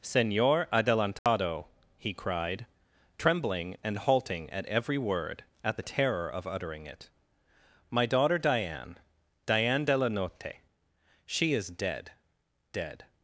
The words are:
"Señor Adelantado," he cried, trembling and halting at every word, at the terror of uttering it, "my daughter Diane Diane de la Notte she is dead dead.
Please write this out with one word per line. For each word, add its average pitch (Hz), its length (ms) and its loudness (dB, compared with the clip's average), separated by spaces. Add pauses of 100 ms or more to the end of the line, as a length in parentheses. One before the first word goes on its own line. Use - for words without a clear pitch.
"Señor 123 680 2
Adelantado," 107 960 2 (300)
he 104 160 -6
cried, 90 520 -4 (520)
trembling 95 680 0
and 104 140 -2
halting 101 520 0
at - 160 -6
every 123 320 0
word, 92 460 -2 (200)
at 110 140 -2
the 104 60 -6
terror 98 480 0
of 90 180 -6
uttering 82 380 -6
it, - 240 -16 (800)
"my 120 160 2
daughter 135 320 2
Diane 92 600 -2 (480)
Diane 120 400 2
de 139 120 4
la 131 100 2
Notte 98 480 -4 (680)
she 160 280 0
is 92 160 -2
dead 85 420 -6 (600)
dead. 80 340 -8 (180)